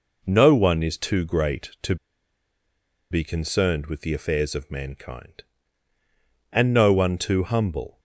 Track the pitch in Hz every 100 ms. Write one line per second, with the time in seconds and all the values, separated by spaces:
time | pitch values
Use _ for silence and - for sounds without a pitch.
0 | _ _ - 98 143 135 95 82 80 -
1 | - 98 82 85 76 71 - - - 87
2 | _ _ _ _ _ _ _ _ _ _
3 | _ 87 80 85 78 - 92 78 76 78
4 | 80 73 - 76 73 73 69 69 69 69
5 | - 62 - - _ _ _ _ _ _
6 | _ _ _ _ _ 110 123 120 104 95
7 | 92 90 - 95 90 113 104 78 - _